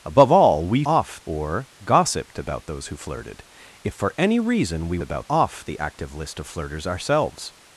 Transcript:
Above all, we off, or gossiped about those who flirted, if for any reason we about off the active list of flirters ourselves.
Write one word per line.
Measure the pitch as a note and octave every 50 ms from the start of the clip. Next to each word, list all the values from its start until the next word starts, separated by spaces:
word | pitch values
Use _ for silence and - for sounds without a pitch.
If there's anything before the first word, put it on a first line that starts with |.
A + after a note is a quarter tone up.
| _
Above | D#2 D#2 C3+ C#3 B2
all, | D#3+ G3 E3+ A2 D#2+ D2+ E2
we | F2+ A2 C3+ D3
off, | C#3+ D#3+ D3 G#2 - - - -
or | E2 D#2+ D2+ D2+ D2+ E2 G#2+ C3+ - - - G2+
gossiped | - B2 E3+ F3 - - E2 - - - -
about | D2 - C#2+ - -
those | - D#2 C#2 C2 -
who | -
flirted, | - - D#2 C#2+ A#1 A#1 A#1 G1+ - - - - - - - - -
if | - G3+ -
for | - G3+ G3 - -
any | E3+ G#3 A3+ A#3+
reason | A3 A#3 B3 A3 C3 D#2+ E2 D#2+ E2 E2+
we | F2 F2
about | - C#2 D2+ C2 - -
off | C#3+ E3 C#3 - - - -
the | - D#2 -
active | D2+ D2+ - - D#2+ C2+ C#2
list | D#2 D#2 - - -
of | D2
flirters | - - E2+ D2+ C#2+ D2 D#2 -
ourselves. | F2 F2+ F2+ - - C#3+ D#3 C3 D2 - - - - - - - - -